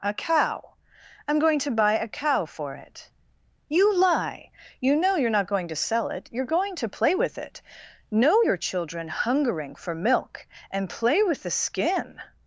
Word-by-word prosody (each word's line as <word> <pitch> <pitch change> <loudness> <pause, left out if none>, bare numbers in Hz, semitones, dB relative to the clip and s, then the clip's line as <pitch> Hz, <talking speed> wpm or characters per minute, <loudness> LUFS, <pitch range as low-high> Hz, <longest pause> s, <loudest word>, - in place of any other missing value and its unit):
A 205 +1 -1
cow. 325 +5 0 0.5
I'm 295 +1 +2
going 310 -1 +3
to 285 +1 -2
buy 215 -4 +3
a 220 +1 -1
cow 290 +5 0
for - - -7
it. - - -17 0.6
You 390 +7 +4
lie! 365 -1 +1 0.3
You 270 +3 +3
know 375 +5 +2
you're 265 -9 +1
not 205 -4 +1
going 195 -4 -2
to 160 - -7
sell 225 +9 0
it. - - -7
You're 260 +3 -3
going 365 +7 -1
to 230 -7 -3
play 295 - +1
with 475 +7 -1
it. - - -10 0.5
Know 270 - +5
your 465 - +3
children 170 -2 -4
hungering 235 - -1
for 170 - -6
milk 215 +11 -1 0.2
and 195 -1 -3
play 245 - +2
with 350 -9 0
the - - -5
skin! - - -1
255 Hz, 180 wpm, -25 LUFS, 205-320 Hz, 0.6 s, Know